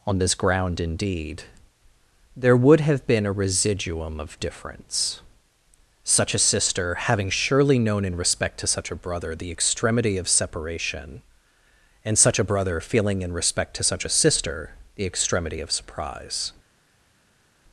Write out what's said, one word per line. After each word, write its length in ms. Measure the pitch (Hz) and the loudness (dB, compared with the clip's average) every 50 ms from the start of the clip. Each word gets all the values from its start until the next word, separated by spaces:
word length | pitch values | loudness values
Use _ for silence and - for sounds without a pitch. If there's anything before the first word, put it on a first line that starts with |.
| _ | _
On 100 | - 98 | 0 0
this 160 | 90 90 92 - | 2 2 0 0
ground 460 | - - 95 90 95 92 90 87 82 | 0 2 2 2 2 0 -2 -2 -2
indeed 640 | 87 82 80 - 107 98 92 82 78 76 78 - - - - - - _ _ _ _ - _ _ _ _ _ _ _ _ - | -2 -4 -2 -2 -2 -2 -2 -4 -6 -8 -10 -12 -16 -20 -20 -20 -20 _ _ _ _ -20 _ _ _ _ _ _ _ _ -12
there 200 | 135 123 123 123 | 2 4 6 6
would 240 | 123 123 139 160 156 | 8 10 8 8 8
have 260 | 147 156 147 127 - | 8 2 0 0 2
been 200 | - 120 107 104 | 2 2 2 2
a 60 | 101 | 0
residuum 880 | 98 101 98 95 95 95 - 107 101 90 - 92 85 80 80 80 80 76 | 0 0 0 0 2 2 2 2 0 0 -4 -6 -6 -6 -6 -8 -8 -8
of 200 | 76 76 - _ | -10 -12 -10 _
difference; 840 | - - - - - - - - - _ - - - - - - - - _ _ _ _ _ _ _ _ _ _ _ _ _ _ _ | -6 -6 -6 -8 -14 -14 -14 -14 -14 _ -4 -4 -2 -4 -6 -10 -18 -20 _ _ _ _ _ _ _ _ _ _ _ _ _ _ _
such 300 | - - - 104 - - | 0 2 2 2 0 0
a 60 | 107 | 0
sister 560 | - - - - - - - - 90 87 87 | 2 2 2 2 0 0 0 -2 -2 -2 -4
having 340 | - - - 123 101 98 95 | -2 0 0 0 0 0 -2
surely 480 | - - - - 139 135 143 143 139 | -2 -2 0 2 4 4 6 6 4
known 260 | 123 113 110 104 101 98 | 4 4 2 0 0 -2
in 120 | 95 87 | -2 -4
respect 440 | 85 87 - - - 95 87 - - | -2 0 -2 0 0 -2 -4 -4 -4
to 60 | - | -2
such 220 | - - 95 - - | -2 -2 -2 -4 -8
a 60 | 90 | -10
brother 400 | 90 - 90 87 87 85 82 80 | -8 -8 -6 -6 -6 -6 -8 -8
the 160 | 82 87 90 | -8 -8 -10
extremity 680 | 82 - - - - - - 113 113 120 117 110 98 | -4 -2 0 0 0 2 2 2 2 2 2 2 0
of 100 | 92 87 | 0 0
separation, 960 | - - - 95 87 - 87 78 80 82 85 - - - 76 73 69 65 123 _ _ _ _ _ _ _ _ _ _ _ _ _ _ _ _ _ | 2 2 2 2 0 -6 -8 -8 -6 -6 -6 -6 -6 -6 -8 -12 -14 -16 -18 _ _ _ _ _ _ _ _ _ _ _ _ _ _ _ _ _
and 140 | 110 110 | -2 4
such 220 | - - 127 - - | 4 4 4 4 0
a 100 | 104 95 | 0 0
brother 320 | 104 98 95 92 85 82 | 0 0 0 -2 -2 -4
feeling 400 | - - - 113 98 104 98 95 | -4 0 0 0 2 2 -2 -2
in 100 | 90 87 | -4 -4
respect 440 | 85 85 - - - - 85 - - | -4 -2 -2 -2 -2 -2 -6 -6 -6
to 80 | - 95 | -2 -2
such 200 | - 95 90 - | -2 -2 -2 -4
a 120 | - - | -2 2
sister 560 | - - 156 - - - - 71 78 - - - - - - _ | 4 4 4 2 2 -4 -6 -8 -8 -12 -14 -16 -20 -20 -20 _
the 100 | - 101 | -6 -6
extremity 560 | 90 - - - - - 92 85 78 - - | -6 -2 -4 -2 0 0 -2 -2 -4 -6 -8
of 100 | 71 - | -6 -6
surprise. 840 | - - - - - - 78 69 60 - - - - - - - - - _ _ _ _ _ _ _ _ _ _ _ _ _ _ _ _ _ _ _ _ _ _ | -6 -8 -8 -10 -10 -8 -8 -8 -10 -12 -12 -10 -8 -8 -8 -8 -10 -16 _ _ _ _ _ _ _ _ _ _ _ _ _ _ _ _ _ _ _ _ _ _